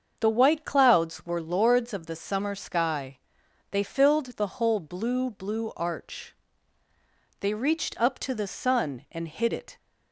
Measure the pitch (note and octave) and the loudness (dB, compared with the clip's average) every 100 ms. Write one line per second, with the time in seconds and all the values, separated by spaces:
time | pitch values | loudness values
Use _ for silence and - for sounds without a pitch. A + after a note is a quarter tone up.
0 | _ _ A3 A3 C4+ D#4 - C#4 C4 F3+ | _ _ 0 4 4 2 0 4 6 6
1 | E3 - - E3+ D#3+ F3 A#3 B3 A#3 G3 | 2 -6 -4 -4 -2 2 4 2 0 -8
2 | D#3+ E3 - G3 G3+ G3 - F3 E3 D3+ | -6 -10 -4 -4 -4 -6 -4 -2 0 -2
3 | C3+ C3+ _ _ _ _ _ G3+ G3+ - | -6 -14 _ _ _ _ _ -4 -2 4
4 | C#4+ D4+ B3+ - G3+ - A3+ G#3+ D3+ F3+ | 4 4 -2 -4 -6 0 0 0 -2 -4
5 | A#3 B3+ B3+ G#3 F#3+ A3 A3+ - F3 D3+ | -2 0 -2 -4 -6 -4 -6 -4 -4 -4
6 | - - - _ _ _ _ _ _ _ | -8 -14 -14 _ _ _ _ _ _ _
7 | _ _ _ _ G3 G#3+ C4+ D#4+ - - | _ _ _ _ -4 -2 0 0 -4 0
8 | B3 - - A3 G3+ - B3+ C4 D3+ C3 | 0 0 -6 -4 -4 -2 0 0 0 -6
9 | - E3 E3 - A3+ E3 - - _ _ | -8 -8 -8 -2 0 0 -8 -20 _ _
10 | _ | _